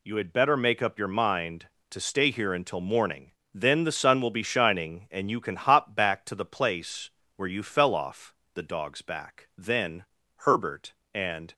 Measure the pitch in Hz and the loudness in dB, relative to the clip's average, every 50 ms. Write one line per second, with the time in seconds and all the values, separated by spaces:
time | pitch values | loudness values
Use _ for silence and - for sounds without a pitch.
0 | _ 95 107 107 98 85 _ 120 131 143 147 135 120 120 117 - 123 110 - - | _ -2 -2 -2 -2 0 _ 4 4 4 4 4 4 2 2 2 0 -2 0 -2
1 | 104 95 95 113 113 104 95 87 85 85 85 82 - - _ _ _ _ - 95 | -4 0 2 2 2 2 2 0 -2 -4 -8 -10 -14 -20 _ _ _ _ -10 -8
2 | - - - 139 117 139 - - 107 98 92 90 90 - - 90 90 95 110 117 | -8 -2 2 2 2 2 2 0 -2 -2 -2 -2 -4 -6 -6 -6 -2 0 2 2
3 | 110 92 76 69 67 - _ _ _ _ - 98 110 127 143 160 165 156 147 - | 2 0 -2 -8 -12 -20 _ _ _ _ -8 0 2 4 4 4 2 0 -2 4
4 | - 135 131 131 127 117 104 113 101 - - 127 120 110 101 87 82 80 82 87 | 6 6 6 6 2 0 -2 -4 -4 0 2 4 4 4 4 2 -2 -6 -10 -14
5 | 98 _ 80 98 95 101 113 120 - 113 95 - - 135 135 147 - - 104 104 | -16 _ -8 -6 -4 -4 -6 -4 -6 -6 -8 -6 -8 -4 -4 -6 -6 -4 -2 0
6 | 104 101 98 - _ - - 98 98 _ - - 139 117 92 87 80 - - - | 0 0 0 -4 _ -12 -8 -8 -8 _ -4 -2 0 0 0 -2 -6 -10 -12 -12
7 | - - _ _ _ _ _ - 98 92 90 101 107 - - 151 147 135 101 78 | -12 -14 _ _ _ _ _ -8 -8 -6 -6 -8 -8 0 4 4 4 4 4 0
8 | 69 64 - - - - _ _ _ _ _ 87 82 - 87 80 76 73 69 - | -4 -6 -10 -14 -20 -20 _ _ _ _ _ -10 -8 -6 -6 -6 -6 -8 -10 -14
9 | - - 82 78 73 - _ - - _ _ - 90 104 120 120 101 85 80 80 | -10 -8 -8 -8 -8 -12 _ -20 -20 _ _ -12 -4 -2 -2 0 -2 -4 -6 -12
10 | - _ _ _ _ _ _ _ - 143 135 - 92 78 71 73 - - _ _ | -16 _ _ _ _ _ _ _ 2 4 4 4 2 -4 -8 -10 -16 -20 _ _
11 | _ _ _ 104 95 90 82 80 82 85 - | _ _ _ -4 -4 -4 -4 -8 -10 -14 -16